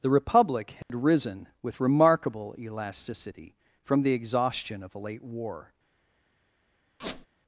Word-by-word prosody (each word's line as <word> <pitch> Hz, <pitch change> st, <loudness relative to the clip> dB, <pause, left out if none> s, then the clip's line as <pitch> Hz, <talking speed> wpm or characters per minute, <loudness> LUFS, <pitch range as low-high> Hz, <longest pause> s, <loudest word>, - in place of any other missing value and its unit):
The 130 Hz, -, 0 dB
Republic 140 Hz, -, +4 dB
had 120 Hz, +1 st, -9 dB
risen 135 Hz, -11 st, +1 dB
with 120 Hz, -3 st, -8 dB
remarkable 135 Hz, -6 st, +4 dB
elasticity 110 Hz, -4 st, -10 dB, 0.3 s
from 140 Hz, 0 st, +2 dB
the 135 Hz, -1 st, +2 dB
exhaustion 120 Hz, -3 st, -2 dB
of 95 Hz, +1 st, -17 dB
a -, -, -11 dB
late 105 Hz, +4 st, -11 dB
war. 115 Hz, -3 st, -11 dB
120 Hz, 110 wpm, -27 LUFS, 110-140 Hz, 0.3 s, Republic